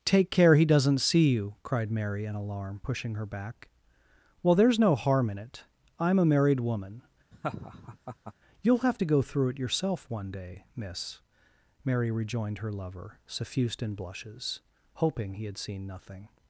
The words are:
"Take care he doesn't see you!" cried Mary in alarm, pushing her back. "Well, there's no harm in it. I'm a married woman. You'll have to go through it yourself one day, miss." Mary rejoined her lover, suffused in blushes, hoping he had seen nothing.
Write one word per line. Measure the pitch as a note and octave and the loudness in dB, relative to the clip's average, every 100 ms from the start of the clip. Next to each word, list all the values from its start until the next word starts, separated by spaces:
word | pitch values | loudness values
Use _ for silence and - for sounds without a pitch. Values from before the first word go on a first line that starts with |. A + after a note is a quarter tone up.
"Take | - G3 F3+ | 4 2 4
care | - E3+ | 6 8
he | D3+ | 8
doesn't | D#3+ D3 C3+ C#3 | 8 4 4 2
see | - E3+ D#3 | 4 4 4
you!" | A#2+ G2+ G#2 | 2 -2 -10
cried | - B2 G#2+ | -6 -4 -2
Mary | A2 G#2 G2+ | -4 -4 -6
in | G#2+ | -6
alarm, | G#2 G2+ G2+ G2 G2+ | -6 -6 -8 -8 -10
pushing | - B2 A#2 | -8 -6 -6
her | G#2+ G#2+ | -8 -8
back. | G2+ G2+ - - _ _ _ _ _ _ _ | -8 -10 -14 -20 _ _ _ _ _ _ _
"Well, | F3 | 2
there's | F3 A#3 A3+ | 6 6 6
no | G#3+ | 4
harm | C#3 C#3 C3+ A#2 | 4 2 2 0
in | G2 | -4
it. | A2+ - _ _ _ _ | -12 -20 _ _ _ _
I'm | E3+ F#3+ | 0 4
a | |
married | E3 C#3+ C#3+ C3+ | 4 6 4 2
woman. | A#2 A2 F#2+ A2+ _ _ _ - D3+ - - - - - - - G#2+ _ _ _ | -2 -4 -8 -16 _ _ _ -10 -8 -8 -14 -18 -20 -18 -16 -16 -18 _ _ _
You'll | A3+ B3 | 2 2
have | B3+ A#3+ | 2 0
to | E3 | 2
go | D3 | 2
through | B2+ C#3+ B2+ | 2 0 -2
it | C3+ | -2
yourself | B2 - G3 F3+ - | -6 -4 -4 -4 -6
one | A2+ G2 | -8 -8
day, | F#2+ F2+ F2+ _ - | -10 -12 -16 _ -12
miss." | G2 F2 - - _ _ _ _ _ _ C3 | -10 -10 -12 -16 _ _ _ _ _ _ -4
Mary | B2 A#2 | -2 0
rejoined | A2+ A2 A#2 G#2 G#2 | -2 -4 -4 -4 -6
her | A2 | -6
lover, | G2+ F#2 F#2+ G#2 - _ | -8 -10 -12 -16 -18 _
suffused | - A#2 - A#2+ - | -10 -6 -2 -2 -4
in | A2+ G2+ | -8 -6
blushes, | F2+ F#2+ A2 B2 - - _ _ _ - | -10 -12 -16 -12 -10 -12 _ _ _ -2
hoping | D#3+ B2+ G2 F#2+ | -2 -2 -8 -8
he | G#2+ | -10
had | G2 | -10
seen | - G2 G2 | -10 -10 -10
nothing. | F#2 - F#2+ G#2+ _ | -12 -16 -18 -18 _